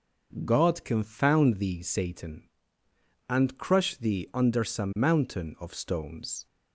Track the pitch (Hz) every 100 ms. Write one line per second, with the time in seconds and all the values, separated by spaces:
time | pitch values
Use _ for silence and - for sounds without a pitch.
0 | _ _ _ - 156 127 170 170 - 110
1 | 107 - 139 156 139 101 98 87 87 -
2 | 90 87 82 78 _ _ _ _ _ _
3 | _ _ - 127 131 - - 190 180 -
4 | 113 95 - 123 123 117 107 - 98 101
5 | 139 165 131 98 82 - 85 - - 87
6 | 76 80 - - - _ _